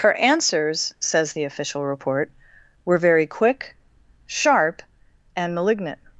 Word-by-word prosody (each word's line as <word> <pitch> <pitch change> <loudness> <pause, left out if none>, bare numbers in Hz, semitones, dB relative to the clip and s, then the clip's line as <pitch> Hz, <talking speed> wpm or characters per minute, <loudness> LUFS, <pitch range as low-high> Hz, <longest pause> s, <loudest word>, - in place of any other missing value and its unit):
"Her 210 -1 +6
answers," 235 - +2
says 160 -2 +1
the 155 - -5
official 145 0 -6
report, 140 +1 -3 0.5
"were 180 0 +3
very 165 -2 +4
quick, 230 - -1 0.5
sharp 245 - +2 0.6
and 175 -1 -3
malignant." 180 -2 -2
165 Hz, 115 wpm, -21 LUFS, 150-210 Hz, 0.6 s, Her